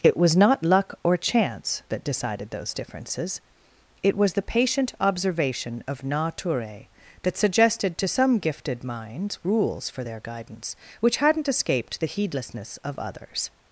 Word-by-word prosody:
It - - +7
was 170 -1 +5
not 205 +6 +6
luck 190 +3 +3
or 175 +1 +5
chance 220 +7 0
that - - -4
decided - - -3
those - - -5
differences; - - -5 0.6
it 195 0 +3
was 200 -3 +4
the 200 - +1
patient 255 +4 +1
observation 165 -11 0
of 140 0 -6
na 150 +4 -1
ture 115 - -5 0.4
that 185 - 0
suggested 210 -3 +4
to 190 - +1
some 255 +5 +4
gifted 150 -7 -4
minds 120 - -6
rules 210 +4 0
for 130 - -7
their 115 -2 -8
guidance 115 -1 -8 0.2
which 235 +2 +4
hadn't 300 +1 +3
escaped 130 - +2
the 160 - +1
heedlessness 140 - -5
of 145 0 -8
others.' - - -5
175 Hz, 155 wpm, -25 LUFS, 130-205 Hz, 0.6 s, It